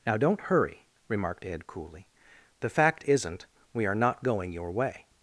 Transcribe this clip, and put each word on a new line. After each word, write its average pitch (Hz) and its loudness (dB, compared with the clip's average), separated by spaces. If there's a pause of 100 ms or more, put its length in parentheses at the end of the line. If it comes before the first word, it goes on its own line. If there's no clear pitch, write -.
"Now 110 2
don't 160 2
hurry," - 0 (220)
remarked 98 -2
Ed 82 -8
coolly. 82 -12 (540)
"The 117 -2
fact 156 2
isn't, 98 0 (260)
we 113 0
are 98 0
not 120 2
going 98 -2
your 85 -8
way." 120 -4 (160)